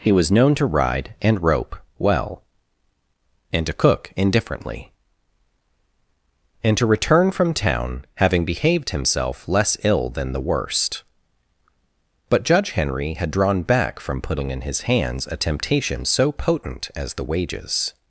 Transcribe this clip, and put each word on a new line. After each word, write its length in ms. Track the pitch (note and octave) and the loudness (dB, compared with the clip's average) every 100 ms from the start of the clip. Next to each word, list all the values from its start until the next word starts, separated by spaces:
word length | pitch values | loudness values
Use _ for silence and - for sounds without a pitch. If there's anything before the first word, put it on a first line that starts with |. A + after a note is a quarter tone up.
He 100 | A2+ | 4
was 200 | G2 D#2+ | 4 4
known 240 | G#2 C#3 | 4 6
to 100 | C#3+ | 4
ride 480 | C3+ D2+ B1+ C2 - - | 2 2 2 -2 -6 -2
and 220 | G#2 G#2+ | 2 4
rope 320 | E2 C#2 A1+ - - _ | 2 2 -2 -12 -16 _
well, 420 | G2 G2+ G#2+ - _ _ _ _ _ _ _ _ _ _ _ | 2 2 -2 -10 _ _ _ _ _ _ _ _ _ _ _
and 140 | E2 D#2+ | -2 -2
to 60 | |
cook 380 | - D3+ - - | 2 2 2 -4
indifferently, 760 | - G2 F#2+ - - - A1+ - _ _ _ _ _ _ _ _ _ _ _ _ _ _ _ _ _ | 0 2 2 -2 -8 -8 -10 -14 _ _ _ _ _ _ _ _ _ _ _ _ _ _ _ _ _
and 120 | A2+ G#2+ | 0 2
to 80 | A2+ | 2
return 420 | G#2+ - D#3+ F#3 | 2 4 4 4
from 240 | - F3 | 2 0
town 520 | D#3 F2 A#1+ B1 B1+ - | 0 0 0 -2 -6 -10
having 280 | - F#2+ F2+ | 0 4 4
behaved 460 | D#2 E2 D3+ F3 C3+ | 0 0 2 0 -2
himself 580 | C#2+ B1+ - B1+ B1+ - | -4 -2 -2 -4 -6 0
less 300 | F#2+ G#2+ - | 0 2 0
ill 260 | G#2 F2 B1 | 2 2 0
than 220 | A#1 C2 | -4 -4
the 100 | C2 | -4
worst; 600 | C2+ C#2+ G1+ - - - _ _ _ _ _ _ _ _ _ _ _ _ _ | -2 -2 -2 -4 -4 -6 _ _ _ _ _ _ _ _ _ _ _ _ _
but 100 | A#2+ | 0
Judge 300 | - F3 G3+ | 4 2 2
Henry 420 | - D2 C2 D2 | -2 -2 -2 -4
had 160 | D#2 E2 | -4 -4
drawn 320 | F#2+ G2 F#2+ | 0 2 0
back 380 | E2+ B2 D2 - | 0 0 0 -6
from 220 | - C2+ | -6 -6
putting 280 | - D2 C2+ | -4 -4 -4
in 120 | C2 | -6
his 200 | C2 - | -6 -6
hands 460 | - B2 C2 B1+ - | -2 0 0 -6 -8
a 100 | - | -4
temptation 680 | - D2+ - D3 - - | -4 -4 -2 -2 -2 -6
so 280 | - - C#3 | -2 0 0
potent 580 | - - E3 - B1+ - | 0 -2 -2 -4 -10 -10
as 180 | - C#2 | -8 -8
the 100 | - | -6
wages. 680 | C2 E2+ E2+ G1+ - - - _ _ | -4 -2 -2 -6 -6 -6 -6 _ _